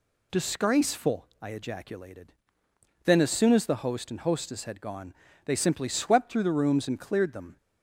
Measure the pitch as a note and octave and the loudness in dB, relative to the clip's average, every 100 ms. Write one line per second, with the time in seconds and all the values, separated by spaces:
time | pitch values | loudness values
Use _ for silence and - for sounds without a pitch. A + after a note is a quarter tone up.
0 | _ _ _ F#3 - - G#3 C#4 - - | _ _ _ -4 -4 -2 2 2 0 -2
1 | - G#2+ _ _ G#2+ G#2+ A2 G2 - G2+ | -2 -2 _ _ -12 -10 -8 -10 -10 -14
2 | F#2 F#2 F2 _ _ _ _ _ _ _ | -14 -18 -20 _ _ _ _ _ _ _
3 | - F3 D3 - A3+ A#3 - C3+ B2+ A#2+ | 4 4 4 4 6 6 4 -4 -2 -6
4 | - G#2+ E3+ D#3+ - A#2+ - G2 A2+ G2 | -8 -6 -2 -2 -4 -10 -10 -12 -10 -12
5 | F#2 - _ _ - C#3 F3 D3+ C3 - | -14 -18 _ _ -6 0 0 0 -4 -6
6 | - A#3 - A3+ F#3 D3+ C#3+ C#3 C3+ B2 | 2 2 2 -2 0 2 2 2 0 -6
7 | - G3 F#3 A2 F2 - _ _ | -2 0 0 -4 -16 -20 _ _